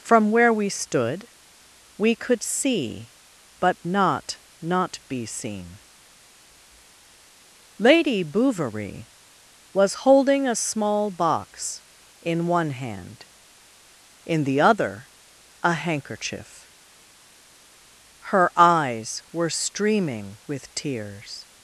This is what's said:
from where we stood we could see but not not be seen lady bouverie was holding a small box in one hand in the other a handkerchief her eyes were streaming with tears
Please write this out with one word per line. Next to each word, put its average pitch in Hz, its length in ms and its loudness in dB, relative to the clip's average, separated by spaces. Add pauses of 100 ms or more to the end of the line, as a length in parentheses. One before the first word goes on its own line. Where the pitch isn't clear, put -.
from 220 280 6
where 233 200 6
we 214 160 0
stood 151 600 -4 (680)
we 220 200 0
could 240 260 -2
see 117 720 -4 (460)
but 180 240 0
not 175 560 -2 (200)
not 175 480 -4
be 120 200 -8
seen 95 500 -12 (2000)
lady 254 460 4
bouverie 143 840 -2 (680)
was 196 340 2
holding 277 400 6
a 226 80 0
small 208 540 -2
box 165 720 -2 (380)
in 170 260 -2
one 170 220 0
hand 110 560 -12 (1000)
in 160 200 -2
the 135 160 0
other 143 500 2 (520)
a 170 120 2
handkerchief 151 960 -8 (1600)
her 180 220 4
eyes 151 680 4 (100)
were 165 180 -2
streaming 151 960 -4
with - 280 -10
tears 107 760 -10 (140)